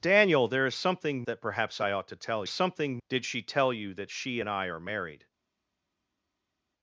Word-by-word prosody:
"Daniel, 190 - +7
there 130 +2 +3
is 130 - 0
something 150 -6 -1
that 115 - -4
perhaps - - -2
I 100 - +2
ought 95 -1 -3
to - - -13
tell 110 -2 -3
something. 160 -8 -1
Did 130 -2 0
she 125 -2 -3
tell 135 -2 +3
you 105 -5 -7
that 100 +1 -9
she 125 -3 -4
and 110 - -3
I 100 -2 -1
are 90 -3 -6
married?" 85 -5 -6
120 Hz, 185 wpm, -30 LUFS, 100-145 Hz, -, Daniel